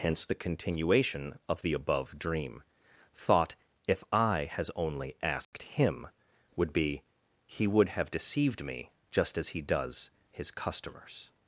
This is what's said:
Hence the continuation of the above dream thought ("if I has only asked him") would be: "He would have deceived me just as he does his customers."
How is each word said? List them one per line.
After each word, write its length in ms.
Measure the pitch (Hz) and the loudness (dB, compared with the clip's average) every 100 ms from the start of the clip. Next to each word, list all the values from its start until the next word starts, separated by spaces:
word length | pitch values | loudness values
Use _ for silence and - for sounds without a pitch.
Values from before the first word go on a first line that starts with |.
Hence 240 | 82 80 | 2 2
the 160 | - 95 | 0 -2
continuation 960 | 90 82 - 82 80 117 135 71 71 - - | -4 -4 -4 -2 4 4 4 -4 -8 -12 -4
of 140 | 80 | -2
the 120 | 87 | 0
above 440 | 71 73 71 65 73 | -2 0 0 -2 -6
dream 460 | 85 80 67 58 - _ _ - _ | -4 -2 -4 -12 -20 _ _ -20 _
thought 400 | - - 92 80 - _ _ - | -8 4 6 4 -6 _ _ 0
("if 160 | 95 - | 0 2
I 380 | 107 113 87 73 | 2 4 2 -2
has 220 | - 80 | -4 -4
only 440 | - 82 139 135 - | -2 -2 -2 -8 -4
asked 420 | 82 135 - - | -4 -4 -8 -14
him") 440 | - - 123 64 - _ _ _ _ | -8 2 2 2 -12 _ _ _ _
would 160 | - 82 | -2 0
be: 320 | 80 76 71 _ _ _ _ | 2 0 -2 _ _ _ _
"He 220 | _ - 104 | _ -2 4
would 220 | 104 95 | 6 4
have 200 | - 80 | 2 -2
deceived 540 | 80 - 139 143 117 | -2 -2 2 0 0
me 280 | 69 64 - _ _ | -8 -8 -12 _ _
just 260 | - 85 85 | 0 2 -2
as 120 | 78 | -4
he 120 | 87 | -6
does 500 | 71 78 64 - - _ _ | 0 0 0 -6 -10 _ _
his 200 | - 87 | -10 -8
customers." 800 | - - - - - - - - _ | -4 -6 -4 -10 -14 -16 -16 -16 _